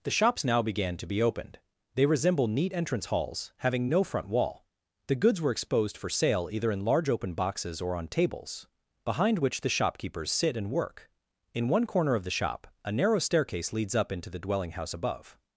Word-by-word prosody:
The - - -3
shops 230 -1 +4
now 120 -3 +3
began 100 -5 -2
to - - -8
be 100 +2 -1
opened. 115 0 -1 0.3
They 135 +2 +5
resemble 155 -3 +3
neat 145 - 0
entrance 160 - -2
halls, - - -3
having 125 -1 +1
no 175 +8 +4
front - - -5
wall. - - -1 0.4
The 135 - +1
goods 215 - +4
were 150 -5 +2
exposed 105 -2 0
for - - -7
sale 85 - +2
either 110 +1 0
in 100 -1 -4
large 160 +8 +3
open 95 -6 -1
boxes 95 -3 -3
or 90 0 -2
on 85 -2 -6
tables, - - -2 0.4
behind 215 +3 +2
which 135 -6 0
the - - 0
shopkeepers - - -1
sit 160 -6 +2
and 105 -3 -4
work. - - -4 0.4
In 120 0 -1
one 215 - +3
corner 165 - +2
of 105 - -1
the 90 - -6
shop, - - -2 0.2
a 105 - -3
narrow 205 - +4
staircase 135 - +1
leads 110 -1 -2
up 105 -3 +1
into 90 -2 -7
the 90 0 -8
dwelling 95 -3 -2
house - - -6
above. - - -6
115 Hz, 205 wpm, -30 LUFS, 100-160 Hz, 0.4 s, They